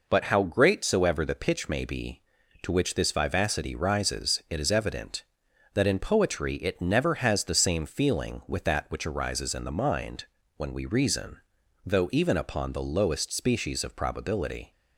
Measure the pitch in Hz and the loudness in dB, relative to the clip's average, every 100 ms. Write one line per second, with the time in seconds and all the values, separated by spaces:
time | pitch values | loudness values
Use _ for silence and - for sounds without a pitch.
0 | _ 98 - 104 95 95 151 214 - 98 | _ 2 4 2 2 6 4 4 0 4
1 | 87 78 71 69 - 170 - 71 64 65 | 4 2 -2 0 -2 -2 -2 -4 -4 -6
2 | 60 - _ _ _ - - 90 90 - | -8 -12 _ _ _ -10 -2 0 0 0
3 | 87 - 73 90 107 - 69 62 90 104 | 0 0 0 0 0 -2 -4 -2 0 2
4 | 101 57 53 - _ 78 73 107 104 60 | 0 -2 0 -2 _ -4 0 2 0 -6
5 | 55 - _ _ _ _ _ - 101 95 | -8 -12 _ _ _ _ _ 0 2 2
6 | - 214 190 - 71 69 85 - 87 107 | 2 2 2 0 -4 -2 -4 -2 2 2
7 | 170 156 123 101 - 85 - 82 76 - | 2 0 2 2 2 2 2 2 -2 0
8 | 143 92 57 60 - 87 - 76 - 80 | 0 0 -2 -10 -6 -2 0 0 -2 -6
9 | 82 71 64 65 67 65 62 80 139 78 | -4 -4 -2 -4 -4 -6 -4 0 0 0
10 | 57 60 - _ _ _ 69 65 65 120 | -4 -12 -16 _ _ _ -6 -4 -2 0
11 | 127 - - - _ _ _ _ - 98 | 2 0 -6 -16 _ _ _ _ 0 2
12 | 90 139 175 92 - - 67 67 67 82 | 2 2 2 0 -2 -4 -4 -4 -2 2
13 | 98 71 - - 127 117 - 65 67 - | 2 0 -4 -2 0 0 -2 -6 -8 -4
14 | 65 60 67 104 67 60 - _ _ | -4 -4 -4 -2 -2 -6 -12 _ _